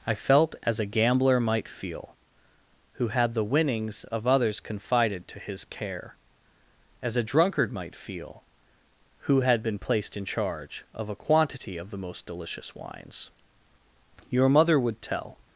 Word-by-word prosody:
I 115 - +1
felt 145 +8 +4
as 115 -1 0
a 110 - -1
gambler 125 +4 +4
might 110 -2 0
feel - - -10 0.8
who 120 - -2
had 120 0 +1
the 110 - +2
winnings 110 -4 0
of 115 0 -3
others 125 -5 +3
confided 105 -2 -1
to - - -10
his - - -3
care; - - -8 0.9
as 120 -1 -1
a 120 - +2
drunkard 160 - +3
might 90 -7 -8
feel - - -11 0.8
who 135 -1 +4
had 125 -3 +4
been 110 -2 -2
placed 105 +1 -2
in 100 - -6
charge - - -4
of 110 -1 -7
a 105 - -4
quantity 145 - +1
of 85 +5 -10
the 100 - -7
most 90 -2 -7
delicious 85 -1 -7
wines. - - -9 1.0
"Your 130 +1 +5
mother 155 +2 +7
would 115 -3 -2
tell - - -5
115 Hz, 155 wpm, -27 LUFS, 105-130 Hz, 1.0 s, mother